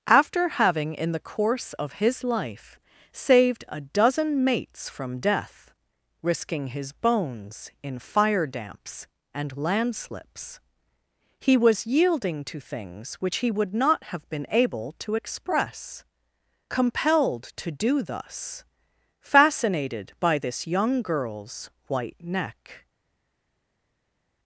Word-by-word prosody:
After 345 +5 +6
having 155 - +2
in 160 +2 -2
the 160 - -3
course 225 +8 -2
of 145 +6 -8
his 235 +4 +1
life 240 -3 -4 0.3
saved 250 -2 +5
a 150 - -8
dozen 260 - +2
mates 260 -3 -1
from 125 -2 -7
death, 205 +7 -2 0.5
risking 160 -4 -2
his 140 +2 -7
bones 135 - -2
in 130 -3 -7
fire 210 - +2
damps 125 -6 -10 0.3
and 145 -1 -6
landslips, 220 - -4 0.8
he 265 -2 +5
was 230 -3 +4
yielding 245 - +2
to 155 - -8
things 105 -2 -10
which 185 -1 -2
he 245 -2 0
would 210 -1 -2
not 275 +8 +3
have 175 -4 -9
been 145 -2 -5
able 160 - +1
to 220 0 -3
express, 225 +10 -3 0.6
compelled 255 - +1
to 170 - -6
do 245 - +1
thus, - - -8 0.6
fascinated 190 - +4
by 170 -4 +3
this 125 +1 -5
young 220 +9 +1
girl's 125 - -5 0.2
white 125 -4 -4
neck. 175 +1 -7
190 Hz, 115 wpm, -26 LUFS, -, 0.8 s, After